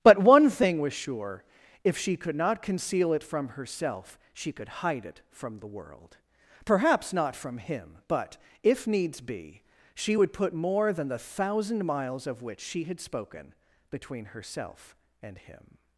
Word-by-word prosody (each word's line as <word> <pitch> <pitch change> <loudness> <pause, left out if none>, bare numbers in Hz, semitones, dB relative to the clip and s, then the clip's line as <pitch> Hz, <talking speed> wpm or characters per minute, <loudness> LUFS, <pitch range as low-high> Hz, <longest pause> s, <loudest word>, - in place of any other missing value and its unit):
But 215 -3 +12
one 280 +8 +11
thing 180 -8 +2
was 145 -3 -1
sure, 100 -8 -7 0.4
if 190 - +2
she 185 -3 -1
could 160 -3 -5
not 175 +9 +1
conceal 185 -2 0
it 155 -1 0
from 155 -4 -5
herself 125 +1 -7
she - - -6
could - - -13
hide - - -3
it - - -15
from 110 -3 -11
the 105 - -14
world. 105 0 -17 0.5
Perhaps 255 +10 +4
not 165 -5 -1
from 130 -4 -9
him, 105 - -9
but, - - -3 0.3
if 240 +2 +4
needs 190 -7 0
be, 115 - -12 0.3
she 215 - -1
would 200 -3 +4
put 190 -3 -1
more 195 +6 +1
than 155 -6 -4
the 120 -2 -5
thousand 205 - -2
miles 135 -5 -4
of 125 -1 -7
which 110 -5 -10
she 170 - -5
had 175 +1 -8
spoken - - -10 0.3
between 120 -5 -10
herself 100 - -12 0.3
and - - -15
him. - - -24
165 Hz, 170 wpm, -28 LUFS, 130-200 Hz, 0.5 s, But